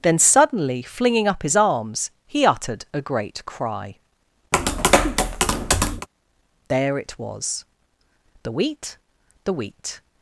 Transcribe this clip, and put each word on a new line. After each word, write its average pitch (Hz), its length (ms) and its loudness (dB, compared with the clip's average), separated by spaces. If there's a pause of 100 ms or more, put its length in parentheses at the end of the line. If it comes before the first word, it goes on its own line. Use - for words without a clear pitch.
Then, 165 160 4
suddenly 165 640 4
flinging 233 460 0
up 190 160 -2
his 160 120 0
arms, 131 540 0 (160)
he 285 200 0
uttered 123 480 0
a 147 80 -4
great 113 440 -6
cry. 101 500 -8 (2750)
There 139 300 0
it - 200 -12
was. 104 460 -8 (800)
The 120 100 -6
Wheat! 254 460 -4 (460)
The 196 80 0
Wheat! - 500 -8 (200)